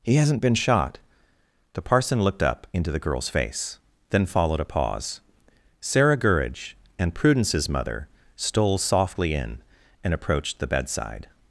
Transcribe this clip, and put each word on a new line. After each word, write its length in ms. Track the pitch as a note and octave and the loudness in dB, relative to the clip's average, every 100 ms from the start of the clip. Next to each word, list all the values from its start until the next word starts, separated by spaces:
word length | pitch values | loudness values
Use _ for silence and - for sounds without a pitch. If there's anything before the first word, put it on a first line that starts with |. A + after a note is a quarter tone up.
"He 140 | - | 4
hasn't 260 | C#3 D3+ C3 | 4 4 2
been 140 | B2 | 2
shot." 440 | A#2 - A2+ B1+ - _ _ _ _ _ _ _ | 2 2 2 0 -8 _ _ _ _ _ _ _
The 80 | - | -12
parson 400 | - B2 B2+ B2 | 2 2 2 2
looked 220 | G2 G2 | 2 2
up 240 | C#2+ - - | 0 0 -6
into 180 | F#2 E2 | -4 -2
the 80 | D2+ | -2
girl's 300 | D2+ B1+ - | -2 -4 -2
face. 500 | D#2 A1 - - - _ _ _ | -2 -4 -6 -10 -12 _ _ _
Then 160 | G2+ | 0
followed 340 | F#2+ F#2 E2 D#2 | 2 2 2 0
a 60 | |
pause. 560 | D2+ - A#1+ G#1 - - _ _ _ _ _ _ | -2 -2 -2 -4 -8 -12 _ _ _ _ _ _
Sarah 380 | - C3+ D3 C#3+ | -2 2 4 4
Gurridge 580 | A2+ E2 B1 - - - - - | 4 2 0 -6 -16 -18 -20 -2
and 160 | F2 | -2
Prudence's 540 | - D3+ C3+ G#2+ E2 C#2+ | 2 4 4 2 0 -2
mother 380 | C#2 A#1+ A1+ C2+ _ _ | -2 -4 -8 -12 _ _
stole 420 | - - - G#2 F#2+ | -8 -2 0 2 0
softly 560 | - F#2+ F#2+ - F2 | 2 2 0 -2 -2
in 280 | D2 A1+ A#1 _ _ _ _ | -2 -4 -10 _ _ _ _
and 100 | F#2 | -4
approached 460 | D#2+ - D2 - - | -2 0 -2 -2 -8
the 80 | B1+ | -4
bedside. 600 | C2+ B1+ - G#1+ G#1+ - _ _ | -2 -2 -6 -8 -12 -16 _ _